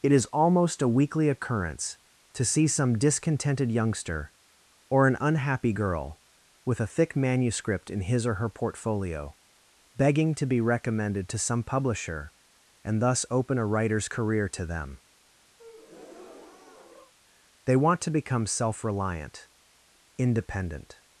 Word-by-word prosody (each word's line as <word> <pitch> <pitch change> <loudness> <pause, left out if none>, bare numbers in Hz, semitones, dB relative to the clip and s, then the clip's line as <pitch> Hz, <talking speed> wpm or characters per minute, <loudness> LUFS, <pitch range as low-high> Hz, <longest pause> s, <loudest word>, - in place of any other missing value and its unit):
It 140 - +3
is 135 -6 +6
almost 170 +1 +3
a 135 - +3
weekly 145 +5 +3
occurrence 105 - -3 0.4
to - - -2
see 155 +7 +4
some 130 -5 +2
discontented 140 -1 +1
youngster 105 -9 -2 0.6
or 135 0 +6
an 125 - +3
unhappy 135 -5 +1
girl 85 -8 -3 0.5
with 125 -3 -1
a 115 -3 -3
thick 165 -1 +1
manuscript 125 -7 0
in 105 - -5
his 120 +4 0
or 115 - 0
her 115 +3 -3
portfolio, 95 -11 -5 0.6
begging 150 +3 +3
to 145 - -2
be 130 -3 +1
recommended 110 -4 -1
to 110 - -4
some 120 +2 0
publisher 105 - -3 0.5
and 110 +1 -1
thus 125 0 +3
open 130 +1 +1
a 115 - 0
writer's 110 0 0
career 110 -4 -1
to 90 - -6
them. 75 -5 -8 2.7
They 130 -1 +4
want 165 +6 +4
to 170 - -2
become 130 -8 -1
self 110 0 -1
reliant, 95 -8 -5 0.7
independent. 100 - -3
120 Hz, 130 wpm, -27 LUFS, 105-135 Hz, 2.7 s, is